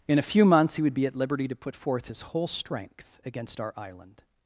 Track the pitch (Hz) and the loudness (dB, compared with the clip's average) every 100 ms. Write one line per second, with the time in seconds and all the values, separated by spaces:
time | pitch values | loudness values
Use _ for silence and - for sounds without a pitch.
0 | - 147 - 208 208 160 160 - 151 131 | 2 0 4 6 8 6 4 0 -2 0
1 | 135 127 131 139 131 127 139 - - 123 | -4 -2 -4 -2 -4 -6 -10 -8 -6 -6
2 | - 113 - 165 170 - - 127 95 - | -6 -16 -8 -6 -6 -8 -8 -10 -10 -20
3 | - _ 131 123 117 - 110 - 101 92 | -20 _ -12 -10 -10 -8 -10 -10 -16 -16
4 | 90 104 _ _ | -20 -20 _ _